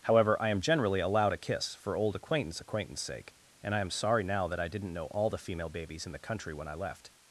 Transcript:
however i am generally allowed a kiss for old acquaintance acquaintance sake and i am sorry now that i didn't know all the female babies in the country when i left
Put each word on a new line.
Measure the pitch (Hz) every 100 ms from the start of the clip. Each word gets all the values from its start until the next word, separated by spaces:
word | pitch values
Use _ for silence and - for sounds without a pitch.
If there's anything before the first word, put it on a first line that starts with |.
however | - 113 107 107
i | 110
am | 101
generally | 117 160 107 95
allowed | 87 107 104
a | 87
kiss | - 110 -
for | - 104
old | 90 107
acquaintance | 98 - 156 80 85
acquaintance | - 107 92 76
sake | - 64 - - - -
and | 104
i | 104
am | 92
sorry | - 107 117
now | 92 101 87
that | 85
i | 85
didn't | 98 98
know | 85 78
all | 104 107
the | 87
female | - 85 82
babies | 85 80 80 90
in |
the | 73
country | - 110 -
when | 73 78
i |
left | 78 92 - - - _